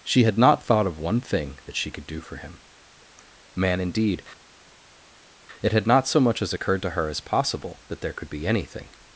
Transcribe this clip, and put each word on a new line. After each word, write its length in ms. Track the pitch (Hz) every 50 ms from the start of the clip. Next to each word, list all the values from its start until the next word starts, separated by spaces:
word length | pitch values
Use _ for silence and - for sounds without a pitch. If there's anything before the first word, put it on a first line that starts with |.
| -
She 200 | - - 127 113
had 140 | 113 101
not 260 | 110 120 139 - - -
thought 240 | - 117 107 104
of 120 | 95 80 78
one 220 | 73 85 110 120
thing 380 | - - - 87 73 69 69 - -
that 100 | - -
she 160 | - - -
could 160 | - - 76
do 140 | - 80 80
for 180 | - - 80
him; 240 | 71 - 80 85 - - - - - - - - - - - - - - - - - - - -
man 240 | 92 95 92 90 90
indeed, 420 | 92 90 85 110 113 107 92 76 - - - - - - - - - - - _ _ - - - - - - - - - - - - - - -
it 100 | - 101
had 140 | 104 110 101
not 200 | 110 123 135 135
so 120 | - - 151
much 220 | 131 120 113 -
as 120 | - -
occurred 300 | - - - - 98 95 -
to 80 | 90
her 180 | 80 87 80 78
as 100 | 76 -
possible 600 | - - - 120 139 - - 78 - 90 82 - -
that 140 | - 85 -
there 120 | - 80 76
could 160 | - - 73
be 180 | 76 73 76
anything. 420 | 92 113 104 73 - - - - - - - - - -